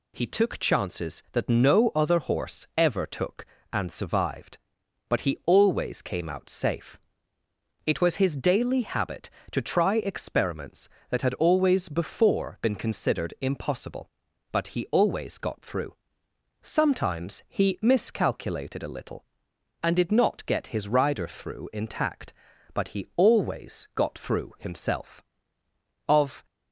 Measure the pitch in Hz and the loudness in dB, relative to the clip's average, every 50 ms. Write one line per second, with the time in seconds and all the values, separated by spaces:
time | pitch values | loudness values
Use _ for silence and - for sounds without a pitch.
0 | _ _ _ - 123 113 - - 220 233 - - - - 175 127 101 90 - - | _ _ _ -6 -4 -4 0 -2 0 -2 -2 -6 0 0 2 2 0 -2 -4 -4
1 | 87 80 - - _ _ - 120 107 - 117 117 123 139 156 208 247 233 - 156 | -4 -4 -6 -8 _ _ -2 -2 2 2 4 4 6 6 6 6 4 2 2 0
2 | 151 147 175 170 - - 95 80 65 - - - - _ _ - 165 151 107 98 | 2 2 2 0 2 0 -2 -2 -2 -6 -8 -10 -10 _ _ 2 2 2 2 -2
3 | 82 - - - - - _ - - _ _ _ _ _ - 107 95 90 - - | -4 -4 -2 -4 -4 -6 _ -16 -20 _ _ _ _ _ -4 -2 -2 -2 -4 -6
4 | 101 85 - 98 90 78 69 69 - - - _ _ _ _ _ _ _ _ _ | -4 0 0 0 0 0 -4 -8 -16 -18 -20 _ _ _ _ _ _ _ _ _
5 | _ _ 120 117 - 139 - - _ - 180 196 202 202 135 95 76 62 60 - | _ _ -2 0 0 -2 -2 0 _ 6 6 6 6 6 4 0 -4 -4 -6 -10
6 | - - 104 87 82 80 71 67 _ - - - - 117 82 - - - - - | -8 -6 -6 -4 -4 -4 -8 -8 _ -8 -6 0 0 0 0 -2 -8 -20 -20 -20
7 | _ _ _ _ _ _ _ _ _ _ _ _ _ _ _ _ _ 156 151 - | _ _ _ _ _ _ _ _ _ _ _ _ _ _ _ _ _ -4 0 2
8 | 175 175 170 - 196 180 151 139 - 180 185 220 247 247 262 262 220 - - 117 | 0 0 2 2 0 0 0 0 2 2 2 2 0 0 0 -2 -2 -2 -2 -4
9 | 92 - 73 - - - _ - - - - 131 - - - 180 165 185 214 226 | -4 -4 -6 -12 -14 -20 _ -20 -20 -4 -4 -4 -4 0 0 2 2 2 2 0
10 | - 196 - - - - _ 135 104 90 82 76 73 65 - - - - _ _ | -2 -2 -4 -4 -6 0 _ 0 0 0 -2 -6 -10 -10 -10 -14 -14 -14 _ _
11 | _ _ - 123 - 127 123 - 160 170 180 185 185 185 185 190 180 - 143 170 | _ _ -4 0 0 -2 0 4 4 4 4 4 4 4 4 2 0 -2 -4 -4
12 | 160 - - - 226 208 131 82 71 65 98 _ - 110 104 - - 113 107 - | -4 -4 2 4 4 4 4 2 -2 -6 -6 _ -2 -2 -2 0 -2 -2 -2 0
13 | - 131 104 87 85 85 - _ - 131 139 135 - - 131 - - - - - | 0 0 0 0 -2 -6 -6 _ -4 -4 -4 -2 -2 -4 -4 -4 -4 -6 -8 -10
14 | - _ _ _ _ _ _ _ _ _ - 101 - - - 120 - - - 175 | -12 _ _ _ _ _ _ _ _ _ -2 -2 -2 -2 -6 -6 -4 2 4 4
15 | 208 196 107 78 71 64 - - - 90 - _ - - - 98 82 - - _ | 4 4 2 -2 -4 -6 -8 -4 -4 -6 -6 _ -14 -6 -6 -6 -6 -6 -10 _
16 | _ _ _ _ _ _ _ _ _ _ _ _ - - - - 311 302 254 - | _ _ _ _ _ _ _ _ _ _ _ _ -6 -2 2 2 2 2 2 2
17 | 131 95 85 82 87 95 - - - _ - - 196 196 185 _ - 233 262 247 | 0 -2 -2 -4 -6 -6 -6 -8 -8 _ -2 0 0 0 0 _ 2 2 2 2
18 | - - - - 185 139 113 - - 107 87 76 71 80 - 87 80 76 69 64 | 0 -6 -2 0 0 0 0 -2 -6 -4 -4 -4 -6 -8 -8 -8 -8 -8 -8 -10
19 | - - - - _ _ _ _ _ _ _ _ _ _ _ _ - 165 170 175 | -10 -12 -14 -14 _ _ _ _ _ _ _ _ _ _ _ _ -2 0 2 2
20 | 175 170 208 226 233 - - - - - 120 95 - - - 110 101 101 110 127 | 2 4 4 4 4 2 0 -4 -4 -2 -2 -2 -2 -4 -4 -4 -2 2 2 2
21 | 135 147 147 113 87 82 - - - 78 58 58 80 - - 107 107 110 - - | 2 2 0 -2 -4 -6 -8 -10 -8 -8 -8 -8 -10 -8 -6 -6 -6 -6 -4 -4
22 | 131 104 - _ - - _ _ _ _ _ _ _ - - - 95 - - 104 | -4 -4 -4 _ -18 -20 _ _ _ _ _ _ _ -6 -4 -4 -4 -2 -4 -6
23 | - _ _ - 185 214 240 220 143 98 85 - - - - - - _ _ - | -6 _ _ 4 6 6 6 4 2 0 -4 -8 -8 -12 -10 -10 -10 _ _ -2
24 | 107 - _ - - - 113 90 64 - - _ - 95 87 - - - 92 67 | -2 -2 _ -10 -4 -2 -2 -2 -2 -6 -14 _ -8 -8 -6 -4 -2 -2 -2 -2
25 | - - - - _ _ _ _ _ _ _ _ _ _ _ _ _ _ _ _ | -6 -14 -20 -20 _ _ _ _ _ _ _ _ _ _ _ _ _ _ _ _
26 | _ - 151 151 143 139 - - _ _ _ _ _ _ | _ 2 4 4 4 2 -4 -16 _ _ _ _ _ _